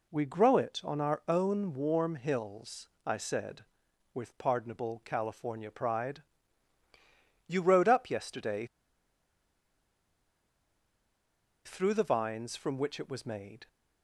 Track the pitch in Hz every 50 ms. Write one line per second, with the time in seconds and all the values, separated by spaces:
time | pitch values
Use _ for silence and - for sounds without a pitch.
0 | _ _ - 151 147 135 139 170 214 262 262 185 117 - - - - - 147 147
1 | 147 147 151 - _ - 165 180 190 196 202 202 202 185 139 127 143 151 160 165
2 | 165 165 165 139 113 151 139 120 110 101 101 110 113 - - - - _ _ _
3 | _ - 110 117 - - 139 113 101 104 - - - _ _ _ _ _ _ _
4 | _ _ _ 131 117 - _ _ - 139 127 120 113 120 110 - 123 113 117 117
5 | _ - - 117 110 110 104 - - 120 113 110 107 104 _ - 135 117 113 113
6 | 120 131 143 151 - _ _ _ _ _ _ _ _ _ _ _ _ _ - _
7 | _ _ _ _ _ _ _ _ _ - 165 190 165 180 190 185 175 214 254 254
8 | - - 123 107 - - - 131 - 113 104 101 113 - _ _ _ _ _ _
9 | _ _ _ _ _ _ _ _ _ _ _ _ _ _ _ _ _ _ _ _
10 | _ _ _ _ _ _ _ _ _ _ _ _ _ _ _ _ _ _ _ _
11 | _ _ _ _ _ _ _ _ _ _ _ _ _ - - - 185 202 214 214
12 | 196 - 135 113 110 110 110 110 117 120 - - - 151 135 127 143 139 - -
13 | 151 - 139 117 - 120 110 104 98 101 110 113 - _ _ _ _ _ _ _